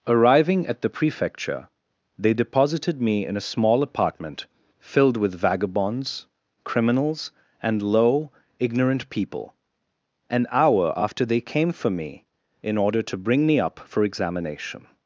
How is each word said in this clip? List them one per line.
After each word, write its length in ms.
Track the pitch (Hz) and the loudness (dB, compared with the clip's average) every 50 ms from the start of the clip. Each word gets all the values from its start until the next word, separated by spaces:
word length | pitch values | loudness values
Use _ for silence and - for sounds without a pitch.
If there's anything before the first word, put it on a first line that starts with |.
| _ | _
Arriving 580 | - 120 117 117 120 135 151 156 160 190 185 170 | 2 4 6 6 8 8 6 6 4 2 0 0
at 160 | - 120 _ | -2 -4 _
the 80 | - | -2
Prefecture, 800 | 110 - - 156 156 - - 92 82 - - - - 69 65 67 _ _ _ _ _ _ _ _ _ _ | -4 -2 0 0 0 0 -2 -4 -4 -4 -8 -6 -6 -6 -8 -10 _ _ _ _ _ _ _ _ _ _
they 160 | - 101 110 113 | 0 0 2 2
deposited 680 | 113 117 _ - 131 139 147 160 156 - 185 160 135 | 2 -2 _ 2 2 2 2 0 -4 -4 -4 -2 0
me 260 | 120 110 104 104 95 | 0 0 0 0 -2
in 80 | 69 101 | -2 -4
a 60 | 101 | -6
small 420 | - - - 117 110 110 117 127 147 | -6 -6 -2 0 2 4 4 2 0
apartment 640 | 135 - - 98 82 - _ 82 78 71 - - _ _ _ _ _ _ _ | -2 0 0 0 0 -2 _ -12 -12 -12 -14 -18 _ _ _ _ _ _ _
filled 380 | _ - - 143 139 135 120 | _ -2 2 4 4 4 4
with 180 | 113 104 98 90 | 2 -2 -2 0
vagabonds, 880 | 85 95 92 90 92 101 95 92 101 98 101 113 131 135 - - - - _ _ _ _ _ _ _ _ | 0 0 0 0 0 -2 -2 -2 -2 -2 -2 -4 -6 -6 -8 -10 -12 -16 _ _ _ _ _ _ _ _
criminals, 720 | - - 120 113 117 120 131 143 151 160 156 - - _ _ _ _ _ _ | -4 -2 0 2 2 2 2 0 -2 -4 -6 -10 -14 _ _ _ _ _ _
and 220 | - 113 110 107 101 | -4 -2 -2 -2 0
low, 480 | 101 104 110 117 120 131 147 156 139 _ _ _ _ _ _ | 2 2 4 4 4 2 2 -2 -6 _ _ _ _ _ _
ignorant 480 | 123 120 117 123 131 127 131 131 - _ | -4 -2 0 0 0 0 0 -2 -6 _
people. 460 | - 110 98 - - 64 52 - _ _ _ _ _ _ _ _ _ _ _ _ _ _ _ _ | -6 -6 -6 -4 -6 -10 -10 -12 _ _ _ _ _ _ _ _ _ _ _ _ _ _ _ _
An 180 | - 123 120 - 120 | -2 -2 -2 0 0
hour 400 | 127 151 156 120 98 87 80 - | 2 4 4 4 4 2 0 0
after 300 | 87 95 107 - - 127 | -2 -4 -4 -2 -4 -2
they 160 | 113 117 120 | 0 0 -2
came 320 | - - - 151 160 175 170 | -2 -2 -2 -2 -2 -2 -2
for 180 | - - 117 | -2 -4 -2
me 320 | 95 87 80 73 71 101 _ _ _ _ _ _ _ _ - | -2 -2 -6 -8 -12 -16 _ _ _ _ _ _ _ _ -6
in 140 | 107 107 | -4 -2
order 260 | 107 101 104 107 113 110 | 0 0 0 0 -2 -4
to 140 | - - | -4 -8
bring 280 | 95 92 110 123 139 156 | -6 -2 0 0 2 2
me 140 | 156 151 131 | 2 2 2
up 220 | 92 80 _ - - | 0 -2 _ -10 -20
for 200 | _ - 110 107 | _ -2 0 0
examination." 840 | 104 101 - 98 87 90 87 85 78 76 - - - - - - _ _ _ _ | 0 -2 -4 -6 -4 -4 -4 -6 -6 -8 -10 -12 -14 -14 -16 -18 _ _ _ _